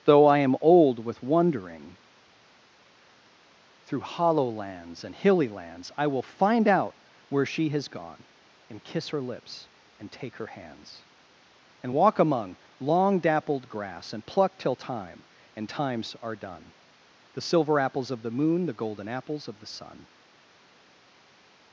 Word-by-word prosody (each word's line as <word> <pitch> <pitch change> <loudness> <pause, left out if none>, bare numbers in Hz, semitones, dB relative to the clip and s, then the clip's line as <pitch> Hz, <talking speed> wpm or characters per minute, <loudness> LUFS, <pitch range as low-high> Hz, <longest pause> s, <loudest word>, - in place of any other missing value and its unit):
Though 145 0 +9
I 145 0 +7
am 135 -2 +3
old 150 -8 +7
with 115 0 -8
wandering 125 - -1 1.9
Through - - -6
hollow 160 -6 +1
lands 95 -6 -12
and - - -12
hilly 185 -9 +3
lands, 90 -4 -14
I 145 +1 0
will 130 -4 -2
find 220 +3 +2
out 190 -4 +3 0.3
where 140 -1 0
she 160 +2 -2
has 145 -3 -4
gone, - - -16 0.4
And 105 - -18
kiss 165 -2 -7
her 150 -3 -4
lips 125 -1 -12 0.3
and - - -16
take - - -14
her - - -10
hands; - - -19 0.8
And 125 0 -7
walk 200 +8 +4
among 120 - +1 0.2
long 180 +7 +2
dappled 150 -6 0
grass, 100 -2 -11
And 110 0 -11
pluck 195 -1 +1
till - - -2
time - - -11 0.3
and 110 -1 -9
times 125 -8 -5
are 115 -2 -8
done 95 -6 -16 0.6
The - - -10
silver 155 -3 +2
apples 135 -1 -3
of 125 -4 -7
the 115 -1 -7
moon, 160 +7 +1
The 150 - -5
golden 105 -2 -8
apples 145 +4 -8
of 110 -3 -14
the 105 - -21
sun. - - -15
135 Hz, 150 wpm, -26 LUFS, 110-160 Hz, 1.9 s, Though